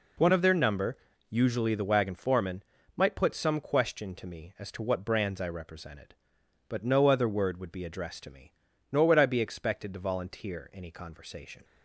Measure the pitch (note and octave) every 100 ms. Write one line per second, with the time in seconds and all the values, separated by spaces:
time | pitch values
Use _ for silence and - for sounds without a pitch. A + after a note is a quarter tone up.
0 | _ - E3 F#3 F#3 F#3 B2 G2 G2+ C3
1 | _ _ _ A2 B2+ A#2+ A2+ G#2+ G2+ G#2
2 | G2 F#2 C3 B2+ F#2+ F#2 _ _ _ -
3 | F#3+ - F#3 - D#3+ D#3 - C#3 A#2+ -
4 | G2+ F2+ F#2 E2+ F2 - G2+ - A2 G2+
5 | G2+ A2 G#2 F#2+ F2+ E2 D#2+ D#2 D2+ D2
6 | C#2 - _ _ _ _ _ A2 A2+ C3+
7 | C#3+ C3 A#2 G#2 F#2+ F2+ F2+ F#2 E2+ E2+
8 | E2 - - C#2 C2+ _ _ _ _ C#3
9 | E3 D#3 C#3 B2 A2 - A2+ G#2 G#2 F#2
10 | F#2+ F#2 F#2 - G#2 E2+ C#2 G2 F2 -
11 | E2+ D#2+ - D#2+ C2+ - _ _